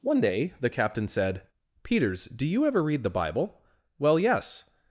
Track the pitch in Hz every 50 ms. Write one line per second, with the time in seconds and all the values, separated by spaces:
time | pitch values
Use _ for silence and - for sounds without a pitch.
0 | - 254 302 269 - 101 92 104 147 180 - - 123 120 - - 110 107 - 113
1 | 107 101 - 104 95 95 92 92 - _ _ _ _ _ _ _ _ - 240 226
2 | 139 101 92 92 - - 131 117 135 156 185 247 302 302 262 196 156 151 151 143
3 | 113 98 90 90 85 78 78 120 175 214 - _ _ _ _ _ _ _ _ _
4 | 139 147 156 165 190 233 247 107 - - - - - _ _ _ _ _